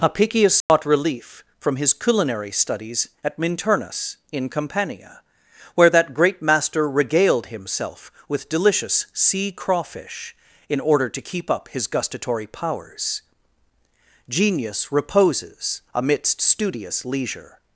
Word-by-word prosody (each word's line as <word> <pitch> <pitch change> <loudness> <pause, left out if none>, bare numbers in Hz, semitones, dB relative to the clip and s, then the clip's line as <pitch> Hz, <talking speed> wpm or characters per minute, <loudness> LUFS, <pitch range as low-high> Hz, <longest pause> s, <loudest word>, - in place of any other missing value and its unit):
Apicius 205 +4 +4
sought 155 -1 +4
relief 150 -3 -1 0.2
from 145 - -1
his 145 +1 +5
culinary 140 - 0
studies 110 +3 -1
at 150 - -4
Minturnus, 175 +6 -2
in 130 -3 -4
Campania, 150 +9 -5 0.5
where 170 -1 +8
that 165 0 +3
great 180 +4 +3
master 155 0 +2
regaled 145 - +2
himself 100 -5 -7 0.2
with 145 -1 -5
delicious 185 +6 +2
sea 195 +1 +3
crawfish, 175 -3 -5 0.3
in 145 -2 -1
order 145 -3 +2
to - - -7
keep 175 -2 -6
up - - -3
his - - -3
gustatory 115 -3 -4
powers. - - -5 1.1
Genius 135 - -1
reposes 165 +3 +1
amidst 135 +4 +1
studious 205 -10 +1
leisure. 130 -2 -6
155 Hz, 115 wpm, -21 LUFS, 130-180 Hz, 1.1 s, where